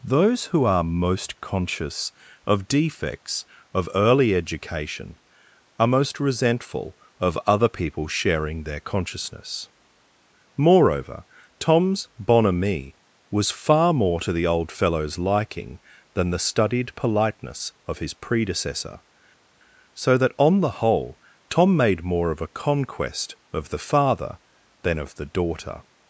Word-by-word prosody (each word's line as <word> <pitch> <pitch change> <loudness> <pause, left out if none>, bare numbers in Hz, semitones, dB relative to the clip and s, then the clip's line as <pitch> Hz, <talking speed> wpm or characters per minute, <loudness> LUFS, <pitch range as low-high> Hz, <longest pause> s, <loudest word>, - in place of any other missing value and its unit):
Those 190 - +3
who 165 -8 +2
are 95 -6 +3
most 90 +3 -2
conscious 90 -2 -4 0.4
of 100 -2 +1
defects 150 +4 -2 0.3
of 95 -3 -1
early 115 +3 +5
education 85 -3 -5 0.6
are 115 - +4
most 130 +3 +2
resentful 125 -4 -1 0.2
of 90 -2 0
other 105 +3 +5
people 80 -6 -5
sharing 75 0 -1
their 75 -1 -7
consciousness. - - -6 0.9
Moreover, 175 +6 +5 0.4
Tom's 185 +5 +3
bonhomie 100 - +2 0.3
was 105 -1 +1
far 160 +3 +4
more 90 - +1
to 95 - -2
the 85 +1 0
old 85 -1 0
fellow's 80 -2 -1
liking 100 +4 -2 0.4
than 90 -1 0
the 90 - -2
studied 120 +3 0
politeness 110 -2 -2
of - - -7
his - - -6
predecessor, 110 -7 -3 0.9
so 130 -1 +3
that 130 -1 +2
on 155 +8 +6
the 155 -5 -1
whole 110 - +1 0.3
Tom 180 +3 +5
made 95 - +3
more 85 -2 0
of 80 - -5
a - - -5
conquest 140 -3 -3 0.2
of - - -6
the - - -4
father 140 -4 +1 0.4
than 85 -2 0
of 75 -3 -8
the 75 - -9
daughter. 85 +1 -5
105 Hz, 125 wpm, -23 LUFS, 85-135 Hz, 0.9 s, on